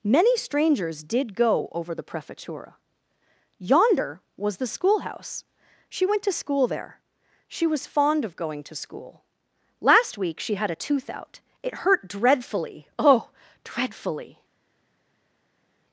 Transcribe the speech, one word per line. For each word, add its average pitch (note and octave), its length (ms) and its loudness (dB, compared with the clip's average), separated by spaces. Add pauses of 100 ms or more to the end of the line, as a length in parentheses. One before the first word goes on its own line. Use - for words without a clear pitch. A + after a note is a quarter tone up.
Many F4 320 4
strangers G#3+ 680 0
did A3 320 -2
go G#3 380 2
over E3+ 200 -4
the D3 80 -6
Prefettura. - 720 -10 (840)
Yonder G3 640 2 (140)
was G3+ 220 -4
the B3+ 80 -4
schoolhouse. - 760 -2 (460)
She - 180 0
went G#4 160 0
to G4+ 80 0
school C#4 340 0
there. E3 360 -8 (460)
She - 200 -2
was D#4 180 -2
fond D4 400 0
of F3 100 -10
going D3+ 280 -6
to - 100 -16
school. - 520 -14 (540)
Last F4 380 4
week F3 220 -4
she - 160 -4
had F#3+ 160 -4
a E3+ 40 -4
tooth - 360 -4
out. - 320 -14 (220)
It - 200 -8
hurt F#4+ 240 4
dreadfully, G3+ 800 0 (100)
oh! B3+ 340 4 (340)
dreadfully. D#3+ 720 -6 (1500)